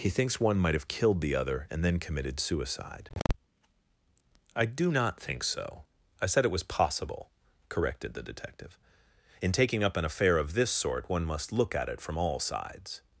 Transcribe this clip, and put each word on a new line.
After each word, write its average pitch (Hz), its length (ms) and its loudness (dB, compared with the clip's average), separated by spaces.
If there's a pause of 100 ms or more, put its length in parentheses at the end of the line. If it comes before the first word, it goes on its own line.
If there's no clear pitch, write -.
"He 104 80 2
thinks 127 300 0
one 107 180 4
might 87 160 4
have 78 140 -2
killed 101 340 2
the 73 140 0
other 65 340 -2
and 80 160 -2
then 87 140 4
committed 67 400 -4
suicide." - 720 -6 (1400)
"I 117 100 4
do 147 260 0
not 123 280 2
think 64 240 -6
so. - 400 -6 (360)
I - 60 0
said 123 180 4
it 120 60 4
was 90 140 0
possible," - 680 -2 (400)
corrected - 460 -2
the - 80 -10
detective. - 560 -14 (640)
"In 92 80 2
taking 120 320 4
up 98 140 2
an 85 60 0
affair 87 360 4
of 73 160 -2
this 120 160 2
sort 64 360 -2
one 87 160 0
must 78 280 -4
look 110 240 0
at 64 120 -2
it 58 140 -8
from 80 160 -6
all 82 220 0
sides." - 640 -8 (160)